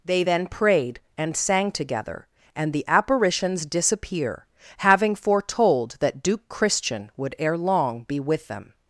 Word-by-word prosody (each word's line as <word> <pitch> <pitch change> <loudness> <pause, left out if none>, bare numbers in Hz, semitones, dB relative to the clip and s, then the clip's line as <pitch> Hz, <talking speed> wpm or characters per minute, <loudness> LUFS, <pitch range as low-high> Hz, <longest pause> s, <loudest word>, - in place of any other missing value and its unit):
They 180 0 +2
then 180 0 +1
prayed 175 - +1 0.2
and 155 0 -4
sang 195 0 +2
together, 140 - -6 0.3
and 155 0 -2
the 145 -2 -3
apparitions 185 -7 +2
disappear, 175 +1 -1 0.3
having 205 +2 +5
foretold 200 - +1
that 135 -2 -2
Duke 205 +4 -1
Christian 115 - -1
would 135 0 -6
ere 155 +2 -1
long 170 -10 0
be 140 +4 -5
with 155 +2 -3
them. - - -12
175 Hz, 140 wpm, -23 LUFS, 145-200 Hz, 0.3 s, having